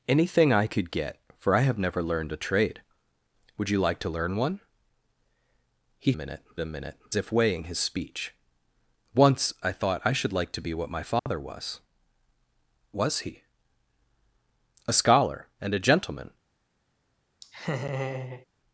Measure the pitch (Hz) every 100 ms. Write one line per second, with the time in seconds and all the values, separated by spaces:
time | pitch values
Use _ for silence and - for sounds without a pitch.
0 | - 139 170 - 156 107 104 - 87 87
1 | 71 - _ - - 95 135 104 92 90
2 | 82 82 78 78 - 98 101 - _ _
3 | _ _ _ _ _ - 101 101 87 90
4 | 92 82 85 101 139 196 _ _ _ _
5 | _ _ _ _ _ _ _ _ _ _
6 | 135 120 69 69 _ - 80 76 69 -
7 | _ 104 - 113 113 85 80 85 - 92
8 | 85 - - _ _ _ _ _ _ _
9 | _ 117 139 131 - - 92 92 101 90
10 | - 135 - 92 87 - 82 80 82 80
11 | - 117 - 82 67 - - - _ _
12 | _ _ _ _ _ _ _ _ _ 87
13 | 120 - 87 - _ _ _ _ _ _
14 | _ _ _ _ _ _ _ _ - -
15 | - 127 101 67 - _ 101 101 95 165
16 | - 69 - _ _ _ _ _ _ _
17 | _ _ _ _ - - - 135 135 135
18 | 135 131 127 123 _ _ _